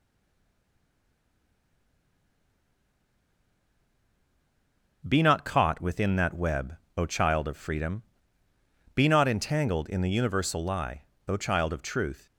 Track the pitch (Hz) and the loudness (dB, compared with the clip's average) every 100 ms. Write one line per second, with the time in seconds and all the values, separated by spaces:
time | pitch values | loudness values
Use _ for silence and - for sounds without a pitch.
0 | _ _ _ _ _ _ _ _ _ _ | _ _ _ _ _ _ _ _ _ _
1 | _ _ _ _ _ _ _ _ _ _ | _ _ _ _ _ _ _ _ _ _
2 | _ _ _ _ _ _ _ _ _ _ | _ _ _ _ _ _ _ _ _ _
3 | _ _ _ _ _ _ _ _ _ _ | _ _ _ _ _ _ _ _ _ _
4 | _ _ _ _ _ _ _ _ _ _ | _ _ _ _ _ _ _ _ _ _
5 | - 131 160 143 - 139 85 - 90 85 | 0 4 4 2 2 2 2 0 -4 -2
6 | 104 92 87 85 85 71 65 82 _ - | 0 2 0 0 -2 -2 -4 -12 _ -4
7 | 85 - 82 78 76 73 - 78 78 101 | -4 0 2 2 -2 -8 -6 -4 -4 -6
8 | - _ _ _ _ _ _ _ _ - | -12 _ _ _ _ _ _ _ _ 2
9 | 147 156 135 110 - 151 139 82 76 95 | 4 6 4 0 -2 -2 0 -2 -2 0
10 | 92 104 123 95 87 85 85 95 64 64 | 0 0 0 0 -2 -4 -4 -4 -6 -10
11 | _ _ - 98 - 92 80 80 - 135 | _ _ -6 -4 0 0 0 -2 -6 -4
12 | 80 67 _ | -4 -6 _